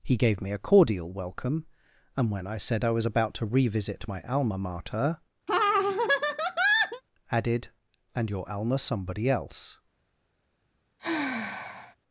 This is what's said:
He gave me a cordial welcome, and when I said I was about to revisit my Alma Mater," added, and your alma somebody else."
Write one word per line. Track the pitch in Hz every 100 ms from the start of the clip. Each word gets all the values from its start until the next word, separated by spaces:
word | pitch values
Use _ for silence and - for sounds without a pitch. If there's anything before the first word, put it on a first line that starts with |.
He | - 123
gave | 117 104
me | 98
a | 101
cordial | - 202 147 95 85
welcome, | 95 92 - 127 156 - _ _ _ _ -
and | 117
when | 101 92
I | 107
said | - 113
I | 117
was | 113
about | 110 113 110
to | -
revisit | 110 127 123 107 104 - -
my | 95
Alma | - 135 123 95
Mater," | 95 87 - 113 139 165 _ _ - 392 403 415 392 392 466 554 587 605 659 698 784 880 855 508 _ _ _
added, | 117 120 117 - _ _ _ _
and | 127 110
your | 98 -
alma | 101 113 131
somebody | - 110 92 92 123
else." | 117 69 - - - _ _ _ _ _ _ _ _ _ _ _ _ 339 320 269 233 208 196 - - - _ _